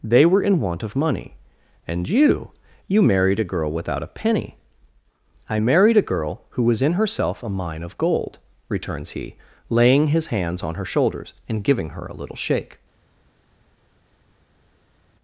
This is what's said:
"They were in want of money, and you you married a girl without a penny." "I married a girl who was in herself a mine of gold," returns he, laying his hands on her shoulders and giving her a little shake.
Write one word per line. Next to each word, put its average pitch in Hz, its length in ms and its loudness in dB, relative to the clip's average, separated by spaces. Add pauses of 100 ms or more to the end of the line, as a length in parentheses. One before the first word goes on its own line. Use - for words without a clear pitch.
"They 120 220 6
were 180 160 4
in 190 200 2
want 87 200 -2
of 107 140 -8
money, 127 420 -4 (500)
and 87 220 -4
you 254 440 0 (340)
you 208 160 2
married 95 360 2
a 98 120 -4
girl 80 200 -2
without 78 300 -4
a 73 80 -10
penny." - 480 -4 (880)
"I 110 120 -2
married 175 400 4
a - 120 2
girl 82 420 -4
who 123 120 -2
was 113 180 2
in 156 120 2
herself 120 500 -2
a 113 60 -6
mine 85 340 -4
of 87 140 -10
gold," - 420 -2 (300)
returns 87 400 -4
he, - 260 -8 (320)
laying 127 400 4
his 156 200 0
hands 90 360 -2
on 82 120 -4
her 98 100 -6
shoulders 117 480 -2 (160)
and 107 160 -4
giving 98 240 0
her - 160 -10
a - 100 -12
little - 220 -10
shake. - 420 -4 (2500)